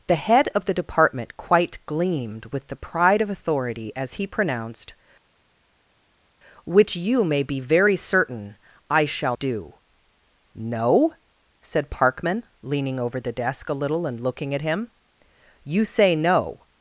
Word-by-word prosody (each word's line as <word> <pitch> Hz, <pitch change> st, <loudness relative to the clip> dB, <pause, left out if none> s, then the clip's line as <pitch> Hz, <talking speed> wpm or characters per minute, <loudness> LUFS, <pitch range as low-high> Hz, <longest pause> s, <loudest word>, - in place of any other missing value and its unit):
The 175 Hz, -, +4 dB
head 235 Hz, -, +4 dB
of 205 Hz, -2 st, -2 dB
the 195 Hz, -, 0 dB
department 160 Hz, -9 st, +1 dB
quite 175 Hz, -1 st, +2 dB
gleamed 145 Hz, -, -4 dB
with 140 Hz, +3 st, -8 dB
the -, -, -9 dB
pride 180 Hz, +5 st, +2 dB
of 215 Hz, -, -1 dB
authority 125 Hz, -, -4 dB
as 130 Hz, -1 st, -5 dB
he 200 Hz, -, -4 dB
pronounced: 120 Hz, -, -4 dB, 1.7 s
"Which 200 Hz, +2 st, +5 dB
you 225 Hz, +7 st, +1 dB
may 145 Hz, -5 st, +1 dB
be 140 Hz, 0 st, -5 dB
very 180 Hz, +10 st, +4 dB
certain 120 Hz, -, +1 dB, 0.3 s
I 155 Hz, 0 st, +5 dB
shall 125 Hz, -4 st, 0 dB
do." 125 Hz, -7 st, -6 dB, 0.8 s
"No?" 120 Hz, -, +1 dB, 0.5 s
said 150 Hz, -3 st, -2 dB
Parkman, 170 Hz, -, 0 dB, 0.2 s
leaning 135 Hz, 0 st, -4 dB
over 120 Hz, +1 st, -4 dB
the 120 Hz, -1 st, -6 dB
desk 130 Hz, +5 st, -2 dB
a 145 Hz, -, -3 dB
little 155 Hz, +4 st, -2 dB
and 120 Hz, -6 st, -6 dB
looking 130 Hz, +3 st, -5 dB
at 140 Hz, -, -2 dB
him. 165 Hz, +10 st, -3 dB, 0.7 s
"You 185 Hz, +10 st, 0 dB
say 210 Hz, -5 st, +5 dB
no?" 165 Hz, +4 st, 0 dB
150 Hz, 145 wpm, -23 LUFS, 125-185 Hz, 1.7 s, Which